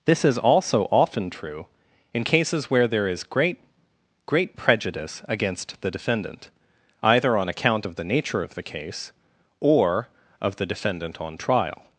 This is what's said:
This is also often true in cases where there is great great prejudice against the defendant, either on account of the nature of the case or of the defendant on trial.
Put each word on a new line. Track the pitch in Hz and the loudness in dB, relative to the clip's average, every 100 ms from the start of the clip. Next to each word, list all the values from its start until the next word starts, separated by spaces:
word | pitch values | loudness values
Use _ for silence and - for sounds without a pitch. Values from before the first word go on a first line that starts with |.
This | - 160 | 4 4
is | 156 110 | 4 4
also | 117 160 - 117 95 | 4 4 4 0 4
often | 110 156 120 90 | 2 2 0 -6
true | - 80 76 - _ _ _ _ | -8 -10 -10 -14 _ _ _ _
in | 117 | -6
cases | 113 165 160 160 - | 0 0 2 -4 0
where | 127 120 | 2 2
there | 110 101 | 2 0
is | 90 | -4
great | - 127 170 165 _ _ _ _ _ _ | -4 -2 -2 -4 _ _ _ _ _ _
great | - 156 190 | -2 -2 -2
prejudice | - - 113 - 78 78 - - | -2 2 2 0 -6 -10 -12 -8
against | 107 104 92 - - | -2 -2 -4 -10 -8
the | 98 | -6
defendant, | 92 - 117 90 - - _ _ _ _ _ | -4 -2 -2 -4 -12 -20 _ _ _ _ _
either | 110 120 127 110 | 4 4 4 2
on | 90 | 0
account | - 127 110 | 0 0 0
of | 101 85 | -2 -6
the | |
nature | 85 135 - 104 | -2 -2 -2 -4
of | 82 | -4
the | - | -8
case | - 78 78 - - _ _ _ _ _ | -10 -10 -10 -12 -16 _ _ _ _ _
or | 147 151 90 92 120 _ _ _ | 2 4 4 0 -4 _ _ _
of | 104 - | -6 -4
the | 92 | -6
defendant | 98 107 90 82 - | -2 -4 -4 -8 -8
on | 80 80 | -10 -8
trial. | - 123 82 - _ | 0 0 0 -6 _